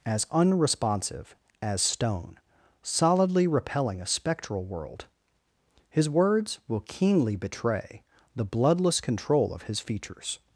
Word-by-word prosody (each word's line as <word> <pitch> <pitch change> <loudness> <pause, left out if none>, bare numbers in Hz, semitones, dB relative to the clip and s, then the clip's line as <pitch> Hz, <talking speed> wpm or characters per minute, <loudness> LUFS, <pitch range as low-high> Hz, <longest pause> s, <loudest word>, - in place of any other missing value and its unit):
As 110 -1 0
unresponsive 150 - +1 0.3
as 100 -4 -2
stone 105 -4 -1 0.4
Solidly 180 +2 +4
repelling 140 - -1
a 90 - -12
spectral 105 - -2
world, 85 -5 -11 0.8
His 155 0 +1
words 200 +7 +2
will 110 -2 -2
keenly 145 - +1
betray 100 +4 -5 0.3
The 115 - -3
bloodless 165 - +3
control 130 +5 0
of - - -13
his 110 -2 -4
features. 110 -4 -7
120 Hz, 115 wpm, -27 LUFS, 105-170 Hz, 0.8 s, Solidly